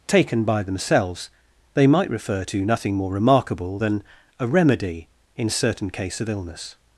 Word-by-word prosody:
Taken 150 - +3
by 110 -1 0
themselves, 95 -2 -1 0.4
they 140 -1 +6
might 165 +7 +5
refer 105 -3 -4
to 95 +1 -3
nothing 105 -2 0
more 95 -1 -3
remarkable 100 -4 +2
than 105 -1 -1 0.4
a 125 - -2
remedy 110 - +2 0.3
in 115 -3 -2
certain 110 -5 -1
case 95 +1 -6
of 115 - -4
illness. 95 -6 -8
105 Hz, 155 wpm, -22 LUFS, 95-120 Hz, 0.4 s, they